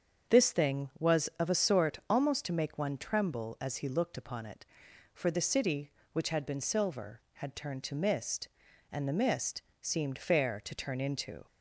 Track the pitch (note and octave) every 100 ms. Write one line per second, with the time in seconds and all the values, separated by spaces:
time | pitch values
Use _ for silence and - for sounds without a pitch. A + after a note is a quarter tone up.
0 | _ _ _ A#3 - - D3 C#3 C#3 -
1 | E3 E3 - - E3 F3+ - F#3+ D#3+ -
2 | _ A3+ C#4+ C#4 - E3 D#3 - C#3+ C#3
3 | - G#3+ G3 A#2+ A2+ - C3+ - C#3 C#3
4 | E3+ - - A#2+ A2 - - - - -
5 | - - F3 E3+ - C4+ G#3 C#3+ C#3+ _
6 | _ E3 - D#3+ C#3 C#3 - G#3+ G3 B2
7 | G#2 A2+ _ - C#3 - D3 C3 - C#3+
8 | G3 C#3+ - - - _ - - _ C#3+
9 | C#3 D#3+ B3+ C#3+ - - _ _ - E3
10 | C#3+ C3 - E3 C3 G#2 - - - B2+
11 | C#3 C#3 - C2+ - _